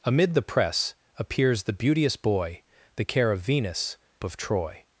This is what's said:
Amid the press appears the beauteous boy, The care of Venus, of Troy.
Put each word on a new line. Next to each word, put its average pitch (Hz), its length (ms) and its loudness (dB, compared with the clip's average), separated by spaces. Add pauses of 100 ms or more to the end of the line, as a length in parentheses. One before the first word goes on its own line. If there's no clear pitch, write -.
Amid 165 300 2
the 151 80 4
press - 540 0 (240)
appears 127 440 0
the 107 100 -2
beauteous 143 420 0
boy, 90 480 -2 (320)
The 107 100 -2
care 120 260 2
of 98 100 -2
Venus, 110 560 -2 (260)
of 95 140 -8
Troy. 90 480 -4 (140)